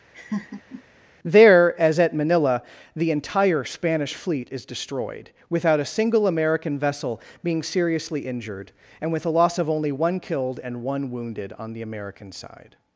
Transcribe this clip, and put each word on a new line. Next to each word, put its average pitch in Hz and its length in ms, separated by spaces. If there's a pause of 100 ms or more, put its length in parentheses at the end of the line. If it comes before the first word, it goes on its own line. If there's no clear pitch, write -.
(1200)
There, 175 560
as 160 200
at 165 160
Manila, 151 460 (340)
the 160 160
entire 160 520
Spanish 156 500
fleet 147 360
is 127 160
destroyed, 110 640 (200)
without 165 300
a 139 60
single 220 400
American 160 520
vessel 139 420 (240)
being 165 180
seriously 165 640
injured, 110 460 (280)
and 165 120
with 160 120
a 170 60
loss 165 280
of 160 120
only 151 220
one 165 260
killed 131 460
and 120 180
one 139 280
wounded 110 480
on 113 160
the 113 80
American 104 500
side. - 440 (200)